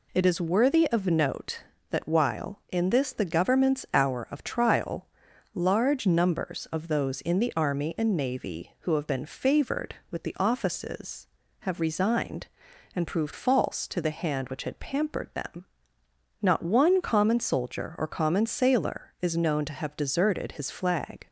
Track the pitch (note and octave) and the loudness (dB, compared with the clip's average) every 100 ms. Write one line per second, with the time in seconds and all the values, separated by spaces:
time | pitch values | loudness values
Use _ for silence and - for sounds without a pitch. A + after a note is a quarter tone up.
0 | _ F3+ F3+ E3+ E3 F#3 B3+ D#4+ E4 A3+ | _ 2 2 2 0 4 4 4 4 2
1 | F#3+ D#3+ C#3+ - - - - _ _ - | 2 4 2 0 -8 -12 -14 _ _ -4
2 | - D#3+ C3+ G#2+ - G3 _ F3+ F3+ A#3+ | 0 2 2 0 -8 -10 _ 0 2 2
3 | C#4+ - F3+ E3 F#3+ C4 C4 C4+ - C#3+ | 0 -2 0 2 2 4 4 2 0 2
4 | C#3 B2 - - - - A#3+ C3 - E3+ | 2 0 -6 -10 -6 0 2 2 0 -8
5 | _ _ _ - _ F#3 F3 G#3 B3+ C#4+ | _ _ _ -20 _ -2 0 2 2 2
6 | F#3+ E3+ F3+ D#3+ - - - D#3+ D#3+ D3+ | 2 4 4 0 -4 -8 -6 -8 -2 0
7 | C3+ C3 - F3+ A#3+ - D3+ C#3 D3+ - | 0 -2 -2 0 0 0 0 0 -2 -2
8 | A3+ F3 C3+ B2+ - E2 - _ - D#3 | 0 2 0 -4 -6 -8 -10 _ 0 0
9 | D3 C3 C#3+ - C4 D4+ C#4 - - - | 0 -4 -4 -2 2 2 2 -2 -4 -12
10 | _ E3+ - - G3 B3+ F3+ - - - | _ -6 -6 0 0 2 -2 -4 -8 -10
11 | - - - _ _ _ - F3 D#3+ D#3+ | -10 -16 -18 _ _ _ -6 -2 -2 0
12 | G3 A#3 - C#3 - _ - - - F3+ | 0 0 -2 -8 -12 _ -20 -20 -8 -4
13 | E3+ F3 D3+ - - C4+ - - - - | -2 -2 -4 -2 2 2 2 -4 -6 -2
14 | D3+ D3 E3 C#3 C3+ C3+ - - - C#4 | -2 -2 -4 -2 -4 -6 -6 -8 -6 -2
15 | D4+ - - - - F3 - _ _ _ | -2 -4 -6 -8 -8 -12 -16 _ _ _
16 | _ _ _ _ G3 E3+ F3 A3 D#4+ F#4+ | _ _ _ _ 0 0 2 4 4 2
17 | - G#3+ G#3 A#3 - C#3 B2 - - D#3+ | 2 2 4 2 0 -2 -2 -6 -8 -6
18 | D#3 - D#3 F3+ A3 - C4 B3+ C#3+ - | -6 0 0 2 0 2 2 2 0 -6
19 | - _ F3 E3 E3 D3+ D3 C#3 D3+ - | -14 _ -2 0 2 0 -2 -4 -8 -4
20 | C#3+ - G#3 F#3 - - - - F3+ E3+ | -2 0 0 0 -2 -4 -10 -4 -2 -2
21 | - - - | -4 -12 -16